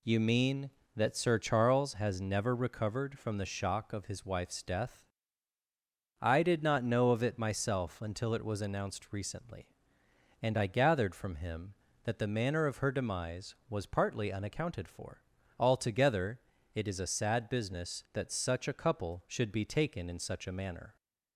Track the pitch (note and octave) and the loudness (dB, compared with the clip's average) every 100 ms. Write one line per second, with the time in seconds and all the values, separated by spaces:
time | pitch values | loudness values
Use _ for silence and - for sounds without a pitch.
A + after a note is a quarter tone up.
0 | A#2 A2+ A2 A#2+ C3 C#3 C#3 _ _ A2 | 2 2 4 2 2 0 -6 _ _ 0
1 | A2+ - B2 A2+ - A2+ A#2 C3+ C#3 - | 0 2 2 2 2 4 6 4 2 -2
2 | G#2+ F#2 F#2+ G2 A2+ B2 B2 - A2 A#2+ | -2 -2 0 0 0 0 -2 0 -2 -2
3 | C#3 C#3 - G#2 F#2+ - F#2+ G2+ - A2 | -6 -6 -4 -4 -4 -2 -2 -2 -4 -10
4 | F#2+ F#2+ F#2+ F#2 F2+ - - F2+ B2 - | -8 -10 -2 -2 -2 -8 -4 -4 -4 -8
5 | _ _ _ _ _ _ _ _ _ _ | _ _ _ _ _ _ _ _ _ _
6 | _ _ A2+ C#3 E3+ E3+ D3+ C#3+ A#2+ A#2+ | _ _ 2 4 4 2 2 2 2 4
7 | B2 A#2 A#2+ G#2+ A2 G#2 - G2 F2 - | 6 4 2 0 -2 -2 0 0 -2 -6
8 | G#2+ G#2 A#2 A2+ G#2+ G#2 G2+ G2 G2 - | -8 -4 -2 -2 -2 -4 -2 -4 -6 -8
9 | - G#2 F#2+ - A#2 G2 - _ _ _ | -8 -6 -6 -10 -14 -18 -20 _ _ _
10 | _ _ _ _ A2+ G#2+ G2+ A#2+ C#3 D#3 | _ _ _ _ 0 2 2 6 6 6
11 | G2+ - G2+ D#2 F2 E2 F#2 - _ _ | 2 0 -8 -6 -6 -6 -10 -16 _ _
12 | - A2 G#2+ G#2+ B2 D#3 D3+ - C#3 C3+ | -6 -2 -2 0 0 2 0 0 -2 0
13 | A#2+ F#2 E2+ F2 - - _ G#2 F#2 - | -2 -2 -4 -8 -12 -20 _ -6 -2 0
14 | G#3 - G#2 G2 G2+ - E3+ B2+ F2 - | 0 0 -2 -2 -4 -4 -4 -4 -10 -12
15 | - - _ _ _ - B2 C3 B2 G#2+ | -16 -16 _ _ _ 2 4 4 2 4
16 | C#3 G2+ F#2+ B2+ _ _ _ G#2+ G#2 F#2 | 4 4 -2 -6 _ _ _ -4 -2 -2
17 | F2+ - G#2+ A#2+ A2 B2+ G2 F2 F2 - | -2 0 2 2 0 -2 -2 -6 -6 -8
18 | - G#2+ - - - B2+ - - - D#3+ | -6 -6 -4 -2 0 0 -2 -2 -2 0
19 | E2+ F2 _ - A2+ G#2+ G#2 - D#3 F#2+ | -4 -6 _ -2 0 0 0 0 0 -2
20 | F2 F2 - F#2 - F#2 F#2+ E2+ - _ | -6 -6 -6 -6 -6 -6 -6 -8 -14 _
21 | _ _ _ | _ _ _